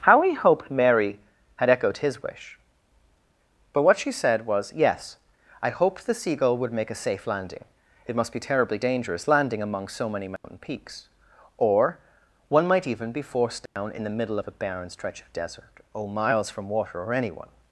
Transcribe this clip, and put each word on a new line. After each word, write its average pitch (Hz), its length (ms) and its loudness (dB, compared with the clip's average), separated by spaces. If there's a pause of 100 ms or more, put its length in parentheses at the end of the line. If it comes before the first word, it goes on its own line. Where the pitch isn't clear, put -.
How 247 220 8
he 370 100 2
hoped 175 380 2
Mary 117 480 4 (380)
had 123 120 4
echoed 123 300 4
his 139 240 -2
wish, - 360 -12 (1160)
but 143 80 2
what 190 160 6
she 277 140 -4
said 117 340 0
was, 101 260 -2
"Yes, - 460 -2 (440)
I 120 60 -2
hoped 185 380 0
the 233 80 -2
Seagull 135 420 0
would 120 160 -4
make 110 180 -4
a 107 140 -8
safe 101 220 -4
landing. 95 400 -6 (400)
It 117 100 -6
must 113 160 -2
be 120 80 -8
terribly 123 380 -2
dangerous 120 500 -2
landing 135 340 2
among 101 280 -6
so - 180 -6
many 101 180 -6
mountain 95 300 -12
peaks, - 540 -14 (480)
or, 113 420 4 (480)
one 156 180 4
might 185 220 2
even 117 240 -4
be 147 100 -6
forced 120 400 -4
down 104 300 -8
in 110 120 -8
the 107 140 -4
middle 107 220 -2
of 98 80 -4
a 92 60 -12
barren 92 400 -8
stretch - 300 -10
of - 120 -20
desert, - 480 -10 (140)
oh, 107 100 -6
miles 107 460 0
from 101 180 -10
water 104 320 -4
or 107 100 -6
anyone!" 120 380 -4 (220)